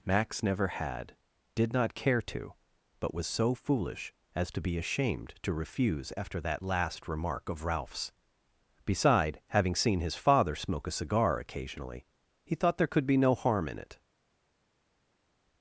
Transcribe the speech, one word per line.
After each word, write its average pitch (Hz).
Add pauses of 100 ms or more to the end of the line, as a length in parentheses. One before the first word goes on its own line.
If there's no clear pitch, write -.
Max 101
never 98
had, 64 (400)
did 117
not 123
care 123
to, - (460)
but -
was 85
so 117
foolish 107 (220)
as 87
to 85
be 85
ashamed 82
to 98
refuse 80
after 101
that 82
last 90
remark 80
of 80
Ralph's; 80 (760)
beside 92
having 92
seen 98
his 82
father 110
smoke 80
a 87
cigar 87
occasionally, 65 (380)
he 165
thought 170
there 165
could 143
be 135
no 131
harm 101
in 55
it. - (1600)